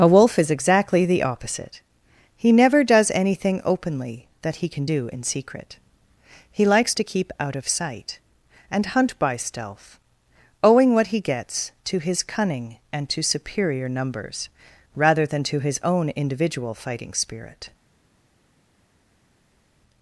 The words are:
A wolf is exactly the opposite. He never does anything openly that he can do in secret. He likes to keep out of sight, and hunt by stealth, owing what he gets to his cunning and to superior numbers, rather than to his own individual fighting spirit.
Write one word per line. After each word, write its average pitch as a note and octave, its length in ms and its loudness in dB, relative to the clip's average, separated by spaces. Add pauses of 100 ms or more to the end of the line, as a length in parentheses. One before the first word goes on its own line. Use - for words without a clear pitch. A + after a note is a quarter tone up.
A E3+ 60 6
wolf G3 320 8
is D3+ 100 2
exactly F3+ 560 2
the F3+ 160 2
opposite. - 600 -8 (540)
He A#3 160 4
never B3+ 320 6
does A3 280 4
anything F#3+ 520 -2
openly C3 640 -4 (160)
that D#3+ 140 -6
he F3 140 -6
can C#3+ 180 -6
do C#3+ 260 -4
in B2 100 -12
secret. - 540 -10 (760)
He G#3 140 0
likes G3+ 300 4
to A3 100 -2
keep - 340 -4
out C#3+ 160 -6
of C3+ 140 -8
sight, - 500 -8 (520)
and G3 240 -4
hunt B3+ 240 2
by C3 180 0
stealth, - 600 -12 (640)
owing A#3+ 320 6
what A3 140 2
he G#3+ 120 -2
gets - 520 -6 (120)
to F#3+ 140 -4
his E3+ 240 -2
cunning B2+ 540 -4 (140)
and C#3+ 200 -6
to D#3+ 100 -4
superior C#3+ 680 -4
numbers, B2+ 580 -6 (480)
rather D#3 300 4
than D3 160 -2
to C#3+ 180 -2
his C#3 240 -2
own F3 320 0
individual C3+ 560 -4
fighting A#2 400 -10
spirit. - 560 -10 (2250)